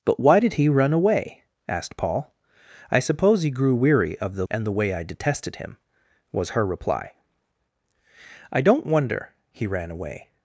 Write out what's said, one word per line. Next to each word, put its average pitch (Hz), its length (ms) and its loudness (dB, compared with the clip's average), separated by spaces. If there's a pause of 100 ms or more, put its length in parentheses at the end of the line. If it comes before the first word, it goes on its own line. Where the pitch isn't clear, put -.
"But - 140 2
why 147 200 6
did 220 140 0
he 147 160 2
run 139 240 2
away?" 175 500 0 (240)
asked - 300 -8
Paul. 95 360 -4 (560)
"I 123 100 2
suppose 185 440 2
he 151 60 0
grew 131 260 2
weary 117 440 2
of 98 160 -6
the 95 140 -2
and 110 160 -4
the 104 60 -2
way 101 220 0
I 85 100 -6
detested 92 520 -6
him," - 220 -14 (540)
was 92 180 -2
her 110 160 0
reply. 87 460 -4 (1400)
"I 131 100 0
don't 214 240 4
wonder 147 480 0 (180)
he - 140 -4
ran 90 240 -4
away. 82 400 -10 (160)